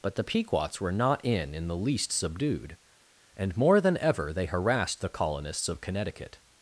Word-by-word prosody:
But - - -4
the - - -1
Pequots 225 - -1
were 95 -2 -1
not 125 +8 +2
in 95 - 0
in 80 +2 -6
the 85 - -3
least 110 +5 0
subdued, 95 - -2 0.6
and 95 -2 -4
more 185 - +7
than 190 -3 +4
ever 155 - 0
they 95 +2 -2
harassed 90 0 0
the - - -3
colonists 75 -1 -2
of - - -6
Connecticut. 100 +3 -6
100 Hz, 180 wpm, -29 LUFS, 85-145 Hz, 0.6 s, more